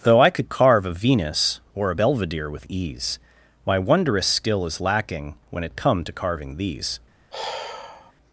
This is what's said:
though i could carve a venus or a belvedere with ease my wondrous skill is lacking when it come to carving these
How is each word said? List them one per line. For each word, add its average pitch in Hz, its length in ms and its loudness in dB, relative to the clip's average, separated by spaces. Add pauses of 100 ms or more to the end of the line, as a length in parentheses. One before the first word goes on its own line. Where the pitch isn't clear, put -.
though 117 160 8
i 160 120 8
could - 180 -4
carve 113 380 4
a 90 60 -4
venus 90 640 0 (160)
or 98 160 0
a 85 40 -2
belvedere 85 560 0
with 73 200 -10
ease 87 500 -8 (480)
my 98 140 2
wondrous 120 480 2
skill 101 360 0
is 80 160 -6
lacking 90 540 -4 (160)
when 87 140 -6
it 80 100 -10
come 98 300 0
to - 80 -10
carving 73 440 -6
these 90 440 -6 (1300)